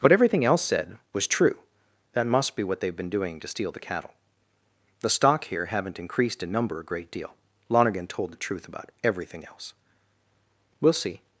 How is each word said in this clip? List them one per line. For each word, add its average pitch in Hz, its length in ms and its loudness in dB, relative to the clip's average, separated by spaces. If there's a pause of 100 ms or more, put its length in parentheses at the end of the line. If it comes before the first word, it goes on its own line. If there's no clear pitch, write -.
"But 143 100 6
everything 208 320 6
else 143 200 4
said 87 340 -4 (160)
was 98 140 -2
true. - 320 2 (540)
That 120 140 0
must 127 280 0
be 110 80 -2
what 92 180 -4
they've 90 140 -2
been 90 140 -6
doing 90 300 -4
to - 80 -12
steal 92 240 -6
the - 80 -14
cattle. - 360 -8 (840)
The 113 80 0
stock 143 360 4
here 87 220 -4
haven't 95 320 -4
increased 110 440 -2
in 87 80 -6
number 101 280 -2
a 82 60 -12
great 85 260 -8
deal. - 240 -10 (340)
Lonergan 113 380 4
told 90 240 -6
the 80 60 -18
truth - 300 -8
about 80 240 -14 (120)
everything 87 420 -4
else." - 280 -18 (1080)
"We'll 156 120 6
see." - 280 -6 (180)